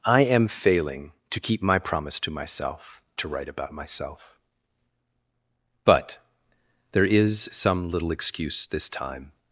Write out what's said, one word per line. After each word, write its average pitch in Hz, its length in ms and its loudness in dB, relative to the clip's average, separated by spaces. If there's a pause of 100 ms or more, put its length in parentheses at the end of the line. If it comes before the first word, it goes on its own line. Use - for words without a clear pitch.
I 123 160 6
am 123 260 4
failing 73 640 0 (200)
to - 80 -4
keep - 220 -2
my 95 160 4
promise 76 440 -4
to 78 100 -6
myself, 71 720 -6 (180)
to 82 100 -8
write 71 200 -6
about 69 240 -10
myself. - 640 -10 (1500)
But - 340 4 (760)
there 98 120 4
is 107 460 2
some 90 380 0
little 82 220 -4
excuse - 560 -4
this - 220 -4
time. 67 440 -10 (180)